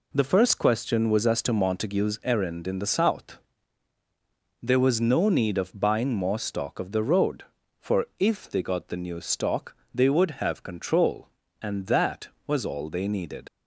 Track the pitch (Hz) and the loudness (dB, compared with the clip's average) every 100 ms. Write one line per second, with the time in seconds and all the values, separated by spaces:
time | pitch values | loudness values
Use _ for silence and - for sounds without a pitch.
0 | _ 135 131 190 240 - 135 113 - 113 | _ -2 2 4 4 4 2 2 0 0
1 | 113 107 113 117 - 110 95 92 107 101 | 2 2 2 0 0 0 0 0 -2 -2
2 | 107 107 117 117 90 85 87 95 101 - | -2 -2 -2 -2 -2 -4 -6 -4 -2 0
3 | 165 90 - - _ _ _ _ _ _ | 0 -2 -12 -20 _ _ _ _ _ _
4 | _ _ _ _ _ _ 120 131 131 113 | _ _ _ _ _ _ 0 4 4 4
5 | 117 135 208 156 110 98 92 98 104 107 | 2 4 4 2 2 0 -4 -2 0 0
6 | 135 110 92 107 - - 71 - 95 110 | 0 -2 -2 -2 -4 -6 -6 -8 -4 -2
7 | 110 180 117 69 - _ _ _ - 104 | 2 2 0 -4 -18 _ _ _ 0 0
8 | - _ 208 208 - 98 90 90 - 92 | 0 _ 0 0 -4 -4 -2 -6 -4 -6
9 | 90 85 - - 95 113 - _ _ 120 | -6 -6 -6 -2 0 -2 -6 _ _ 0
10 | 135 147 185 131 92 80 - 87 - 170 | 2 4 0 0 -4 -4 -10 -12 0 2
11 | 151 58 - _ _ _ 107 101 95 131 | 2 0 -16 _ _ _ -4 -4 0 0
12 | 170 - - _ - 143 101 71 78 90 | 0 -6 -16 _ -4 -4 -2 -4 -4 -4
13 | 98 104 80 67 - _ | -2 -4 -6 -10 -14 _